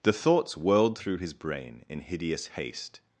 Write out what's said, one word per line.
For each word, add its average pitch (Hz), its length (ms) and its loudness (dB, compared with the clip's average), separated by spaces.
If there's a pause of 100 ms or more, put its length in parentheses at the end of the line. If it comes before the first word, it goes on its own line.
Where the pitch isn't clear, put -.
The 107 100 4
thoughts - 440 2
whirled 104 400 4
through 95 200 -4
his 85 160 -6
brain 67 540 -8
in 76 120 -8
hideous 82 480 -6
haste. - 540 -10 (200)